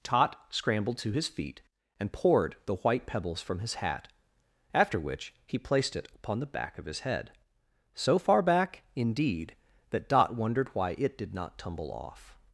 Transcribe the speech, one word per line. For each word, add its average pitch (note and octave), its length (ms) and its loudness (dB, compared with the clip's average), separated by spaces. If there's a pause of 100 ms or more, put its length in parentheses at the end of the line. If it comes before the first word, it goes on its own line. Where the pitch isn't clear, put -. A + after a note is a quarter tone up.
Tot - 500 2
scrambled A2 460 0
to A2 120 -2
his C#3 180 -2
feet - 340 -8 (380)
and G#2 120 -2
poured A#2 440 2 (100)
the G2+ 100 -2
white B2 300 0
pebbles F2 360 -4
from F#2 180 -6
his A2+ 160 -6
hat, D2+ 360 -6 (600)
after D3+ 260 2
which C2+ 340 -6 (120)
he C3 120 -4
placed - 380 0
it - 180 -8
upon G#2+ 260 -6
the C#3+ 60 -6
back B1+ 320 -8
of - 80 -14
his D2+ 140 -8
head; A2 320 -6 (640)
so - 240 4
far G3+ 240 4
back, F3+ 420 2 (120)
indeed, A2+ 600 0 (340)
that A2 180 -2
Dot C3 260 6
wondered A#2 400 0
why F#2 240 0
it C3+ 200 -2
did F#2+ 160 -8
not F2+ 240 -6
tumble E2 340 -8
off. - 460 -14 (160)